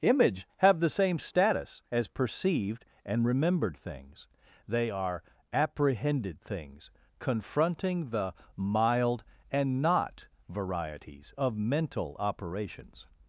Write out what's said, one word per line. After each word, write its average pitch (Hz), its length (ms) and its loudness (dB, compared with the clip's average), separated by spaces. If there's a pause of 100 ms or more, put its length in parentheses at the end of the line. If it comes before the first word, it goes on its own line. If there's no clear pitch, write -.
"image 165 460 2 (100)
have 185 220 6
the 160 100 2
same 185 300 0
status 180 640 0 (100)
as 120 160 0
perceived 120 800 -2 (180)
and 117 220 0
remembered 131 500 2
things. 69 520 -14 (400)
They 117 220 -2
are 92 340 -4 (280)
apprehended 135 920 0
things 73 480 -10 (300)
confronting 160 920 -2
the 98 240 -2 (220)
mild 113 680 2 (280)
and 135 300 0
not 160 460 -2 (200)
varieties 82 880 -6
of 131 180 0
mental 110 600 -2
operations. 101 880 -6 (220)